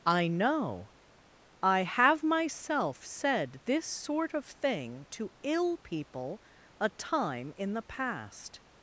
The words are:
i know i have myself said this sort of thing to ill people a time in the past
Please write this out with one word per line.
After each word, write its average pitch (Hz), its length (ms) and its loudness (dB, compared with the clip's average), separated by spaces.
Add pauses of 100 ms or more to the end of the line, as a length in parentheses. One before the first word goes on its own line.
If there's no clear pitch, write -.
i 170 260 4
know 170 640 0 (680)
i 190 220 6
have 262 400 6
myself 311 800 0
said 175 600 -2
this 294 200 2
sort - 480 -4
of 294 140 -4
thing 143 600 -4
to - 240 -8 (100)
ill 339 360 0
people 147 640 -6 (380)
a 214 120 2
time 147 680 -2
in 196 160 -2
the 226 100 -4
past - 800 -8 (220)